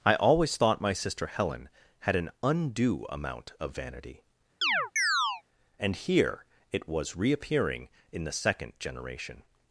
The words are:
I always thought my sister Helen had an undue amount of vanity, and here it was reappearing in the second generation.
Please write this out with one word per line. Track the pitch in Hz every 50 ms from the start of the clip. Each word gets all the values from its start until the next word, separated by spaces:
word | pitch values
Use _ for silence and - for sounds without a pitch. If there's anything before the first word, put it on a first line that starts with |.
| _
I | 104 107
always | - - 117 151 165 165 143 -
thought | - 120 110 104 -
my | 98 101 95
sister | - - 98 - - 80
Helen | - - - 104 82 65 60 65 - _ _ _ _ _ _
had | - 104 95
an | 92 85 - _ _
undue | - 131 156 170 170 139 110 110 123 123 92 64 55 -
amount | - 73 73 67 62 60 - - - _
of | - 71 69
vanity, | 73 67 64 62 64 - - - - _ _ _ _ _ _ _ _ - 659 - 698 523 427 _ - - - - - 339 - - - _ _ _ _ _ _ _ -
and | 220 196 190
here | - - - 185 165 92 60 50 - - _ _ _ _ _
it | - 98 - -
was | 78 80 71 - -
reappearing | 82 98 131 143 - - - 151 143 104 73 64 58 62 - _ _ _ _
in | - 90 80
the | 76
second | - - - 110 95 - - 57 - _
generation. | - 69 64 62 64 64 62 62 - - 60 60 - _ _ _ _ _